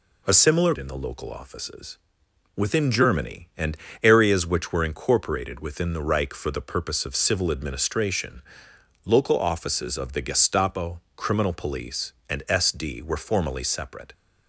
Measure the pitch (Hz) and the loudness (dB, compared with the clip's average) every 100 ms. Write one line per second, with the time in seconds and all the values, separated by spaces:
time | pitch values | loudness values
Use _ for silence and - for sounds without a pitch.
0 | _ _ - 98 156 160 175 160 67 67 | _ _ 2 6 6 6 2 0 -4 -6
1 | 64 60 58 58 62 58 - - - - | -6 -6 -10 -12 -14 -14 -14 -14 -16 -18
2 | _ _ _ _ _ - 101 160 143 113 | _ _ _ _ _ -4 0 2 2 4
3 | 131 85 58 - - - 78 76 - - | 4 4 -2 -12 -18 -6 -4 -4 -12 2
4 | 113 113 107 98 85 85 - 87 80 76 | 8 8 8 4 2 -2 0 -2 -2 -2
5 | - 117 - 67 62 73 76 - 85 80 | 2 2 2 -6 -6 -10 -10 -4 -4 -2
6 | 73 76 73 - 78 67 - 92 80 - | 0 0 0 -4 -6 -6 -4 -6 -4 -6
7 | 67 - - 98 87 71 71 65 - 110 | -4 -2 0 0 0 -2 -4 -4 -4 -2
8 | 104 87 - 62 - - - - _ _ | -2 -2 -6 -14 -20 -20 -20 -20 _ _
9 | - 117 139 151 87 80 - - 62 69 | 4 4 4 0 2 -2 -4 -4 -4 -6
10 | 67 69 64 69 - 95 95 92 85 85 | -4 -4 -2 0 2 2 2 -2 -8 -8
11 | _ - - 107 101 82 80 65 58 - | _ -8 -2 0 0 -2 -6 -6 -6 -8
12 | - _ - 69 - 95 - - 80 58 | -8 _ -8 -8 0 0 0 -2 -6 -6
13 | 76 78 - 107 78 65 62 - 69 - | -4 -6 0 0 0 -4 -4 -6 -8 -12
14 | - - _ _ | -18 -20 _ _